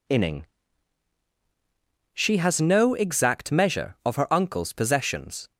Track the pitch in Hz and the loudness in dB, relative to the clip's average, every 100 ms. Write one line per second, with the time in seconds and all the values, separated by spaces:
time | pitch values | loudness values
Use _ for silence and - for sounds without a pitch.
0 | _ 131 85 73 82 _ _ _ _ _ | _ 0 0 -4 -12 _ _ _ _ _
1 | _ _ _ _ _ _ _ _ _ _ | _ _ _ _ _ _ _ _ _ _
2 | _ - - 208 175 170 160 202 240 247 | _ -4 0 2 2 2 4 4 4 2
3 | 202 - 123 - - 151 190 92 58 - | -2 0 0 -2 -2 0 2 0 -8 -4
4 | 120 131 143 165 185 90 85 - 113 139 | -4 0 2 2 0 -4 -6 -4 0 0
5 | - 73 67 - - | 0 -6 -10 -14 -16